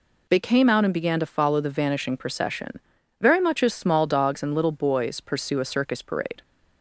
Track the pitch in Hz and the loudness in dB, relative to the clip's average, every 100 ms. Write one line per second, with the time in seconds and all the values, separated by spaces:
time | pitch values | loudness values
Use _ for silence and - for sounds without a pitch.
0 | _ _ _ 185 - 247 262 214 202 170 | _ _ _ 0 4 4 6 4 2 0
1 | 170 165 160 - 147 147 147 143 147 143 | -2 -2 -2 0 2 2 -2 -2 -2 -2
2 | - 127 - - - - - - _ _ | -4 -6 -6 -4 -4 -6 -10 -14 _ _
3 | _ _ 226 349 349 294 240 - 180 156 | _ _ 2 4 2 2 -2 0 0 2
4 | 156 143 139 143 147 147 160 151 143 131 | 2 2 0 -2 -4 0 -2 0 0 0
5 | 120 - - 139 - 139 131 139 139 123 | -2 -8 -6 -6 -2 -4 -2 -4 -4 -6
6 | - 78 50 - _ _ _ _ | -6 -6 -6 -10 _ _ _ _